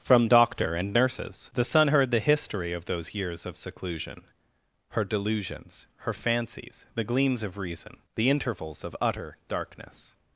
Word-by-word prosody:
From 120 Hz, -3 st, +6 dB
doctor 120 Hz, -7 st, +5 dB
and 90 Hz, +4 st, -2 dB
nurses 130 Hz, +3 st, 0 dB
the 125 Hz, -, +2 dB
son 155 Hz, +4 st, +5 dB
heard 140 Hz, -3 st, +5 dB
the 120 Hz, -2 st, +3 dB
history 105 Hz, -10 st, +1 dB
of 85 Hz, -1 st, -6 dB
those 85 Hz, -1 st, -4 dB
years 90 Hz, -5 st, -4 dB
of -, -, -7 dB
seclusion: 85 Hz, -4 st, -7 dB, 0.7 s
her -, -, 0 dB
delusions, 105 Hz, -1 st, -3 dB
her -, -, -3 dB
fancies, 120 Hz, -1 st, -3 dB
the 115 Hz, -, 0 dB
gleams 125 Hz, +1 st, +1 dB
of 100 Hz, -1 st, -6 dB
reason, 85 Hz, -4 st, -7 dB, 0.2 s
the 115 Hz, +4 st, +3 dB
intervals 110 Hz, -, -2 dB
of -, -, -7 dB
utter -, -, -2 dB
darkness. -, -, -8 dB
110 Hz, 155 wpm, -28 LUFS, 90-125 Hz, 0.7 s, From